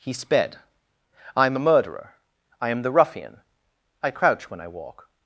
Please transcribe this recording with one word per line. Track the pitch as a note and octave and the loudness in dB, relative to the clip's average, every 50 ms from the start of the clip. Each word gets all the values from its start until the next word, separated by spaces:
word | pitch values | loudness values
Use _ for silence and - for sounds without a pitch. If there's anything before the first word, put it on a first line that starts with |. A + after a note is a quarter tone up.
He | _ C3+ B2 | _ -8 -10
sped, | - - _ D3+ B2+ E2+ - - - _ _ _ _ _ _ _ _ _ _ _ _ - - - | -10 -2 _ 2 2 2 0 -8 -20 _ _ _ _ _ _ _ _ _ _ _ _ -20 -6 0
"I | B2+ C3+ | 2 2
am | C3 C3 | 2 2
a | C3 | 0
murderer. | C#3 D#3+ D#3+ C#3 G#2+ F#2 - - - - _ _ _ _ _ _ _ _ _ _ | 2 4 4 4 2 0 -10 -16 -16 -20 _ _ _ _ _ _ _ _ _ _
I | A#2+ A#2 | -4 -4
am | A#2 A#2+ | -4 -2
the | A#2+ B2+ | -4 0
ruffian. | C3 E3 D3+ - - G2 D2 G#1+ - _ _ _ _ _ _ _ _ _ _ _ _ _ | 4 4 4 4 0 -16 -16 -16 -20 _ _ _ _ _ _ _ _ _ _ _ _ _
I | - C#3+ | -8 -8
crouch | - - F#3 D#3+ A#2 - - - | -4 2 2 2 2 0 -6 -16
when | G2+ F2 | -14 -14
I | E2 | -14
walk. | E2+ E2+ E2+ D#2 - - - - _ _ _ _ | -14 -14 -14 -16 -16 -18 -20 -20 _ _ _ _